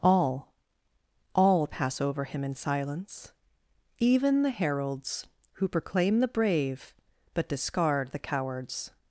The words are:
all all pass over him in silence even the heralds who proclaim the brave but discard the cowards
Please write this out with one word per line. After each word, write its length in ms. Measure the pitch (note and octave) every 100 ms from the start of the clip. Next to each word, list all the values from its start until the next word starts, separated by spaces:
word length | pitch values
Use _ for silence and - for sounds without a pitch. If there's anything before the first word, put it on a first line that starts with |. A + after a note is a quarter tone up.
all 500 | F#3 F#3 C#3 C3 - _ _ _ _ _ _ _ _
all 320 | - F#3+ F3+
pass 360 | D3 - C3+ -
over 240 | C#3 C#3+
him 180 | C#3 C#3+
in 100 | C#3
silence 800 | C3+ D3 C#3+ C#3 D3 G3+ - - _ _ _ _ _ _ _
even 420 | A#3+ B3+ C#4 C#4
the 80 | C#4
heralds 760 | A#3 D#3+ C#3+ C#3 C#3 - - - _ _
who 160 | - F#3+
proclaim 500 | E3 - F#3+ F#3 A3
the 80 | B3
brave 680 | A3+ A3 E3 C3+ C3 - _ _ _ _
but 140 | - D#3+
discard 640 | C3+ - - D#3+ C#3 C3
the 80 | -
cowards 720 | - C#3 C3 B2+ B2+ - - _ _